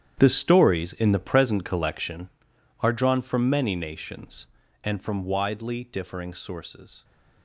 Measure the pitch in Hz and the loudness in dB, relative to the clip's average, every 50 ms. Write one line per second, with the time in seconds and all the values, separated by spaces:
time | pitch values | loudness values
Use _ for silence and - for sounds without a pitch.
0 | _ _ _ - 139 131 - - - - 175 185 160 107 87 82 85 87 - - | _ _ _ 4 6 6 6 2 2 4 6 6 6 6 4 2 -2 -6 -2 0
1 | 113 107 101 95 - - - 135 135 117 110 98 87 - 92 87 80 78 76 - | 2 4 4 2 0 2 4 4 4 4 0 -2 -2 -2 -2 0 0 -2 -2 -4
2 | - - 82 85 90 - _ _ _ _ _ _ _ _ _ _ - 117 120 117 | -10 -10 -8 -10 -12 -12 _ _ _ _ _ _ _ _ _ _ 0 0 0 2
3 | 131 131 131 127 123 - - 123 120 127 143 147 131 107 92 87 82 78 78 - | 2 2 2 0 -2 -2 0 0 2 2 2 0 0 0 -2 -2 -4 -6 -8 -12
4 | - - - - - - - - - _ _ _ _ _ _ _ - 107 104 98 | -12 -14 -14 -14 -14 -16 -16 -18 -18 _ _ _ _ _ _ _ -4 -4 -4 -4
5 | - - 104 98 92 92 95 98 101 101 107 107 113 117 120 120 123 _ - 95 | -4 -4 -4 -4 -2 -2 -2 0 0 -2 -4 -6 -6 -6 -6 -8 -8 _ -6 -6
6 | 90 - - 90 87 90 87 - - - 90 85 - - - 92 - - - - | -6 -6 -8 -8 -8 -8 -10 -12 -10 -10 -10 -10 -10 -14 -18 -18 -20 -20 -20 -20
7 | _ _ _ _ _ _ _ _ | _ _ _ _ _ _ _ _